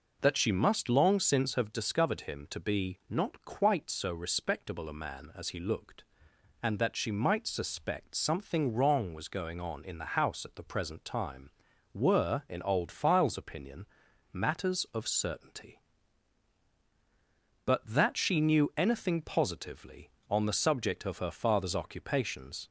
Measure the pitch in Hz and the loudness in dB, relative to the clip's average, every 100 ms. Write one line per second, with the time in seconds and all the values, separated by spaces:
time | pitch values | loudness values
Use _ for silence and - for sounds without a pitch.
0 | _ _ 139 - - 95 156 220 - 123 | _ _ 2 4 2 4 4 2 2 4
1 | 175 202 - 135 131 - 107 - - - | 6 4 2 2 2 -2 -2 -4 -2 0
2 | 160 95 - 73 71 - 107 104 92 92 | 0 0 -4 -8 -8 -6 -2 0 -2 -6
3 | _ 120 220 - - - 202 185 - - | _ -2 -2 -4 -16 0 2 2 -4 -4
4 | 92 85 87 - - 202 - 87 78 76 | -4 -4 -4 -2 -2 -4 -4 -6 -6 -6
5 | 76 69 78 - - 85 92 107 - - | -8 -8 -12 -10 -8 -6 -2 -2 -4 -20
6 | _ _ - _ _ _ 117 104 113 - | _ _ -20 _ _ _ -2 0 0 0
7 | 113 104 139 220 - - - - - 76 | -2 0 2 2 -2 -6 -6 -6 -6 -6
8 | _ - - 175 - 165 139 110 139 143 | _ -6 -2 -2 0 0 2 4 4 4
9 | 95 80 80 98 82 85 87 71 78 85 | 0 -6 -6 -4 -4 -4 -6 -6 -8 -8
10 | 78 - 143 - - - - 107 87 80 | -4 0 0 -2 -12 -12 -4 -4 -2 -6
11 | - 120 82 65 69 _ _ _ _ 98 | -6 -4 -4 -6 -18 _ _ _ _ 0
12 | 139 196 87 127 - 87 98 95 87 - | 4 4 2 -2 -4 -6 0 0 0 -2
13 | 147 185 156 - - 76 69 73 104 _ | 2 4 2 0 -8 -12 -10 -12 -14 _
14 | _ _ _ 92 113 165 185 185 - 113 | _ _ _ -2 -2 0 -2 -2 -4 -6
15 | - - 90 76 - - - - _ _ | -2 -2 -2 -4 -10 -16 -16 -20 _ _
16 | _ _ _ _ _ _ _ _ _ _ | _ _ _ _ _ _ _ _ _ _
17 | _ _ _ _ _ _ - 127 - 117 | _ _ _ _ _ _ 0 0 2 2
18 | 220 - - 165 156 156 143 - 196 233 | 2 2 2 4 6 6 4 4 2 2
19 | - 170 - - 113 85 - 67 - 73 | 0 0 0 2 2 0 -8 -12 -14 -18
20 | 78 _ _ 104 104 - 165 139 107 90 | -20 _ _ 2 2 2 2 2 0 -2
21 | 101 - 87 - 117 104 90 90 - 85 | -4 -2 -4 0 2 2 2 -4 -4 -12
22 | - 143 113 - 67 - - | -2 -2 -2 -8 -10 -12 -12